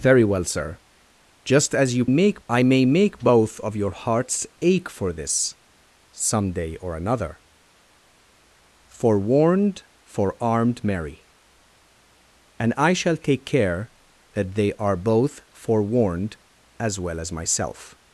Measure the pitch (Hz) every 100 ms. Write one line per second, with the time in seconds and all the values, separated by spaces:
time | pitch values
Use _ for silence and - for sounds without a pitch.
0 | 131 131 107 95 85 87 76 - _ _
1 | _ _ _ _ - 131 - - 135 123
2 | 120 139 202 196 - 120 127 131 127 160
3 | 202 - 123 120 110 - 107 107 101 90
4 | - 113 127 - - _ 170 190 180 -
5 | 95 80 71 - - - _ _ _ _
6 | _ - - 110 98 87 80 82 90 82
7 | 92 127 82 - _ _ _ _ _ _
8 | _ _ _ _ _ _ _ _ _ -
9 | 120 104 101 139 160 185 202 185 _ _
10 | _ - 98 - 117 117 117 120 104 95
11 | 76 80 _ _ _ _ _ _ _ _
12 | _ _ _ _ _ _ 117 131 156 180
13 | 180 165 - 135 - 139 98 87 110 _
14 | _ _ _ 104 95 98 101 - 104 95
15 | 104 113 139 - _ - - 107 104 120
16 | 104 87 104 - _ _ _ _ 113 98
17 | 90 82 82 82 82 - 80 - - -
18 | _